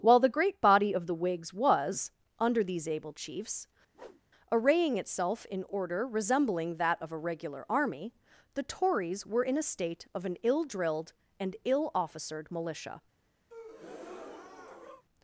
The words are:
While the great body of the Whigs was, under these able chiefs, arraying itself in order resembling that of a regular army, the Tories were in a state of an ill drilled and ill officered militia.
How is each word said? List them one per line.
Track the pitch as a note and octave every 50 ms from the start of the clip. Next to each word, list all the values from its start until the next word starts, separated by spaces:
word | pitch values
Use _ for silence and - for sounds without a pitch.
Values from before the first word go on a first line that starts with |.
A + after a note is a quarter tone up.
While | - A3 A#3+ B3
the | A#3+ B3+
great | - C#4+ F4 G4+ - _
body | - G#3 G3 G3+ G3+ G#3 F#3+
of | F#3 F3
the | E3 F3
Whigs | D#3+ E3+ F3+ F3+ E3 E3 - F3+
was, | F#3+ B3 C#4+ F#3+ D3 C#3 D#3+ A3+ A#3+ - - _ _ _ _ _ _
under | A3+ A#3+ A#3+ A#3 G3+
these | F3+ F3+ E3+ D3
able | D#3+ D#3 D#3 D3+ D#3 D3
chiefs, | - - - C#3 F3 A3 - - - - _ _ _ _ _ _ - - - - _ _ _ _ _ _ _
arraying | A3+ A#3 A3 C4+ D#4 F4 F4 D4+ B3+
itself | F#3+ - - - - F3+ F3 A3 - -
in | - - F#3+ F#3
order | - - G3+ F#3 E3 F3 F#3 A#3+
resembling | C4+ G#3+ G#3+ G#3 F#3+ B3+ C#4+ D4 A#3 F#3 E3 E3 E3+ E3+
that | D#3+ E3+ E3 E3+ -
of | - D#3
a | D#3+ D#3
regular | D#3 E3+ E3+ D#3 - D3+ C#3+ C3+ - -
army, | G#3 C4+ D4 A#3 D3 C3+ F3 A#3+ _ _ _ _ - - _ _ _
the | C#4
Tories | C#4 - - - F#4 F#4+ F4 A3 F3+ E3 F3+ G#3 -
were | - G#3 A#3+ -
in | - C4 D4+
a |
state | D#4 - - - F#3 E3+ E3+ _ - _ _
of | G3 F3
an | G3 F3 - -
ill | A#3 C4+ D#4 E4+
drilled | C4 - F#3+ F3 E3 D#3 D#3 D#3+ - _ _ _ _ _
and | _ G3 F#3+ F3+ - _
ill | A#3+ C4 C#4+ D#4 - -
officered | F#3 E3+ D3+ - D#3+ - - D#3 D#3 D#3 -
militia. | F3 E3 E3 E3+ D3+ - - - - - _ _ _ _ _ _ _ _ _ _ A#4 A4+ A4+ A4 - - D#4+ - - - F4 F4+ F#4 F#4 - - - - F4+ - - - - - - - B4+ C5 C5+ C5 _ _ _ _